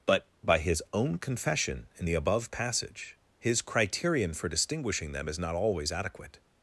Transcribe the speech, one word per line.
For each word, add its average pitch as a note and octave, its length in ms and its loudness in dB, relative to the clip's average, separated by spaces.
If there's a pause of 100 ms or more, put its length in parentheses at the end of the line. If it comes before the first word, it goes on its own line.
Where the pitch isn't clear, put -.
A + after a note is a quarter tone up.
But F#2+ 240 4 (140)
by E2+ 160 6
his D#2+ 240 2 (100)
own C#3+ 240 2
confession B2+ 760 -2
in F2 100 -4
the E2 120 2
above F#2 360 0
passage, - 680 -4 (200)
his A#2 220 2
criterion A2+ 720 0
for F2 160 -4
distinguishing F2+ 640 -2
them C#2 180 -6
is D#2 100 -6
not E2+ 160 -2
always F2 360 0
adequate. - 480 -8 (240)